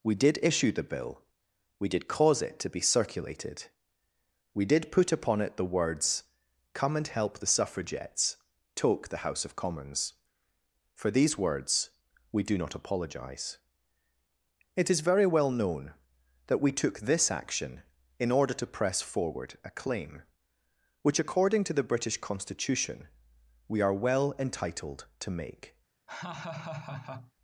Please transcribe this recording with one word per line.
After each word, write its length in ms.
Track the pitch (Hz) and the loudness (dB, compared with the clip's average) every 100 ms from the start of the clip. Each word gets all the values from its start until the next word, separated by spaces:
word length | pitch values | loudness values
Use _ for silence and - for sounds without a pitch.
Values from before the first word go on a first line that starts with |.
We 120 | 110 | 0
did 240 | 101 139 156 | 4 4 6
issue 300 | 170 151 120 | 2 4 2
the 180 | - 73 | 0 -4
bill; 320 | 69 62 64 _ _ _ _ _ _ | -6 -6 -10 _ _ _ _ _ _
we 100 | 101 | -2
did 200 | 87 - | 0 -2
cause 340 | - 156 143 | 4 4 4
it 160 | - - | 0 -6
to 100 | - | -6
be 100 | 87 | 0
circulated; 880 | - 123 104 - 73 76 69 73 - _ _ _ _ _ _ _ _ | 2 2 2 -4 -8 -8 -10 -10 -16 _ _ _ _ _ _ _ _
we 140 | 101 | -2
did 260 | 98 156 160 | 4 4 4
put 200 | 196 180 | 2 4
upon 300 | 160 - 104 | 2 2 0
it 160 | 104 - | 0 -2
the 160 | 92 | 0
words 500 | 90 82 76 - - - _ _ _ _ | 2 0 0 -2 -2 -6 _ _ _ _
'Come 240 | - 139 151 | -2 0 0
and 100 | 151 | -4
help 300 | 117 107 - | -2 -2 -2
the 140 | 101 | 0
suffragettes 840 | - 101 - 90 - - - - - _ _ _ | 0 0 -2 -6 -8 -8 -2 -2 -4 _ _ _
toke 360 | - 131 95 - | 0 2 2 -4
the 140 | 82 | -6
House 220 | 78 73 | -4 -4
of 100 | - | -6
Commons.' 580 | - 92 80 69 69 - _ _ _ _ _ _ _ _ | -4 -6 -6 -8 -6 -6 _ _ _ _ _ _ _ _
For 160 | - 107 | -4 0
these 260 | 117 147 - | 4 4 4
words 540 | 90 71 - - - _ _ _ _ | 0 0 -2 -2 -2 _ _ _ _
we 100 | 104 | -2
do 140 | 101 98 | 2 0
not 180 | 78 | 0
apologise. 840 | - - 95 80 67 65 69 - - _ _ _ _ _ _ _ _ _ _ _ | -6 -4 -4 -4 -8 -12 -10 -12 -12 _ _ _ _ _ _ _ _ _ _ _
It 160 | - 175 | -2 2
is 120 | 165 | 2
very 240 | 160 190 196 | 4 4 6
well 240 | 160 139 | 6 4
known 420 | 123 98 76 71 - _ _ _ _ - | 2 0 0 -8 -18 _ _ _ _ 0
that 160 | 110 | 2
we 100 | 139 | 4
took 280 | 139 147 - | 2 0 0
this 300 | 107 165 - | 0 2 2
action 520 | 78 - - 69 65 - _ _ _ | -2 -4 -6 -6 -10 -20 _ _ _
in 140 | 120 | 2
order 220 | 127 135 | 4 4
to 200 | 120 - | 0 -6
press 280 | - 98 - | -2 0 0
forward 560 | - 107 82 69 62 - - | -4 -4 -2 -4 -10 -14 -14
a 40 | |
claim, 520 | - 135 117 73 78 _ _ _ _ _ _ _ _ | -8 -6 -4 -6 -14 _ _ _ _ _ _ _ _
which, 180 | 147 143 | 2 2
according 440 | 156 185 190 214 | 0 2 4 4
to 100 | 196 | 2
the 160 | 143 131 | 0 0
British 260 | 120 113 - | -2 -2 -6
constitution, 920 | - 98 - - - 127 - - - _ _ _ _ _ - | -6 -6 -6 -6 0 0 -2 -8 -14 _ _ _ _ _ -4
we 140 | 107 | 2
are 240 | 98 98 120 | 2 2 2
well 280 | 135 143 139 | 2 2 0
entitled 680 | 135 - 85 - 78 69 - _ | -4 -2 -6 -6 -10 -12 -16 _
to 100 | - | -6
make." 460 | 87 65 - - _ _ _ - - 175 151 170 151 165 147 - 139 - 123 - _ | -6 -6 -12 -20 _ _ _ -16 -12 -10 -10 -10 -10 -8 -10 -10 -12 -10 -14 -16 _